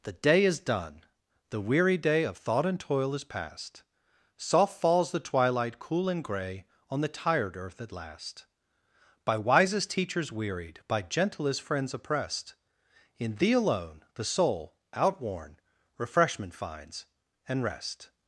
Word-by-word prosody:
The 105 - -9
day 150 - +6
is 180 -5 +3
done; 80 - -4 0.5
the 110 - -4
weary 175 - +4
day 160 -1 +3
of - - -3
thought - - 0
and 185 -1 0
toil 135 -1 -1
is 140 0 -5
past, - - -9 0.5
Soft 195 0 +3
falls 175 +1 +4
the 175 - -1
twilight 125 -5 +1
cool 175 +3 -2
and 175 -3 -1
gray 95 -3 -6 0.3
on 135 +2 -2
the 150 0 -2
tired 150 - 0
earth 90 +1 -11
at 115 -3 -11
last: 80 -4 -12 0.8
By 115 - +2
wisest 190 - +5
teachers 175 -4 -2
wearied, 95 -7 -6
by 110 -1 0
gentlest 150 - -1
friends 140 -3 -2
oppressed, 130 - -4 0.6
In 115 -2 -5
thee 180 - +4
alone, 85 - +1
the - - -6
soul, - - 0 0.2
outworn, - - -2 0.4
refreshment 120 - +1
finds, 80 0 -10 0.4
and 130 0 -2
rest. 105 -10 -6
130 Hz, 145 wpm, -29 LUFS, -, 0.8 s, day